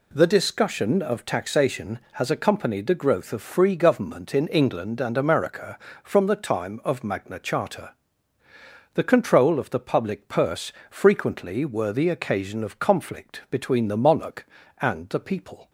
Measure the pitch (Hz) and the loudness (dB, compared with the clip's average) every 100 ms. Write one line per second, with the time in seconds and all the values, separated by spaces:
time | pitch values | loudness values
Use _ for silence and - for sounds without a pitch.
0 | _ 135 170 196 - - 214 - 107 185 | _ 2 4 4 0 -2 -2 0 0 0
1 | 143 117 - 127 - 156 139 - - 120 | 0 -4 -2 -4 0 0 0 -2 -10 -12
2 | _ - 127 151 - 208 135 101 107 175 | _ -6 -4 0 0 0 -2 -4 -2 0
3 | 139 95 - 113 - - 196 170 165 135 | 0 0 -2 -10 -4 2 2 4 2 2
4 | 90 87 90 139 160 170 135 87 98 117 | -6 -8 -2 -2 2 2 2 0 -6 -6
5 | 123 120 147 147 80 - 92 - - - | -2 -2 2 2 0 -8 -14 -14 -18 -20
6 | - 202 196 208 - 90 90 120 - 127 | 0 2 2 0 -2 -4 -4 -6 -4 -4
7 | 107 90 - 90 - 147 98 - - _ | -4 -6 -8 -12 -4 -4 -4 -12 -16 _
8 | _ _ _ _ _ - - - _ - | _ _ _ _ _ -20 -20 -20 _ -6
9 | - 247 - 151 135 156 104 131 - 147 | 2 2 6 6 6 2 -2 -6 -2 -2
10 | 110 104 _ - 110 87 - - - - | -2 -8 _ -2 -2 -2 -10 -16 -20 4
11 | 196 208 127 - 87 101 151 110 107 110 | 4 4 -2 -4 -8 -6 -4 -2 -2 0
12 | 170 165 - 104 95 110 107 - - 185 | -2 -2 -2 -2 -2 -6 -8 -2 2 2
13 | - - - - - 131 - 127 110 104 | 0 -14 -14 -20 -8 -8 0 0 0 4
14 | 139 143 98 - - - _ _ 131 82 | 4 4 -2 -14 -20 -20 _ _ -2 -2
15 | 90 147 - 190 - - - | -6 -8 -4 -8 -8 -20 -20